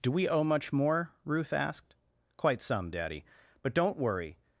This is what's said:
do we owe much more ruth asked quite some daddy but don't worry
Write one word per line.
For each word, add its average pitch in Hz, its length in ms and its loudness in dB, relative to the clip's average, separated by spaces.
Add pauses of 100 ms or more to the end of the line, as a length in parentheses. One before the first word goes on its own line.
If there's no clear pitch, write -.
do 127 100 2
we 175 160 2
owe 156 160 2
much 156 300 0
more 156 380 2 (140)
ruth 151 280 -2
asked 147 420 -4 (420)
quite 135 240 2
some 95 280 -2
daddy 80 340 -6 (380)
but 131 120 -2
don't 180 240 2
worry 92 400 -2 (220)